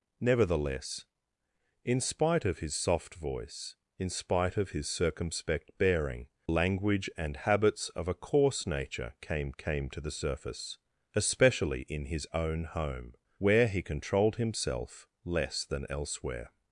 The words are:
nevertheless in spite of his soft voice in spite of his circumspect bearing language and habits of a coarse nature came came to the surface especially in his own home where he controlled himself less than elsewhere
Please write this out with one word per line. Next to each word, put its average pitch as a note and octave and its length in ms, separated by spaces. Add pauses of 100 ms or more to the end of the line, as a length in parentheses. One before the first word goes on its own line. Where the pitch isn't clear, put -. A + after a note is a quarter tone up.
(180)
nevertheless E2+ 840 (760)
in B2+ 160
spite D#3+ 460
of F2+ 140
his D2+ 160
soft - 400
voice C2 600 (220)
in F#2 120
spite F2+ 480
of G2+ 140
his D2+ 180
circumspect - 880
bearing D2 500 (180)
language G2 720
and D2+ 200
habits G#2 540
of F2 180
a F2+ 60
coarse - 520
nature C#2 540
came D2 360
came C#2+ 340
to - 100
the D2 100
surface - 680 (360)
especially F#2+ 760
in D2+ 180
his D2+ 280
own E2 300
home C2 500 (240)
where G#2+ 300
he F#2+ 140
controlled G2 540
himself C2+ 720 (160)
less E2+ 400
than C#2+ 260
elsewhere C2+ 640 (200)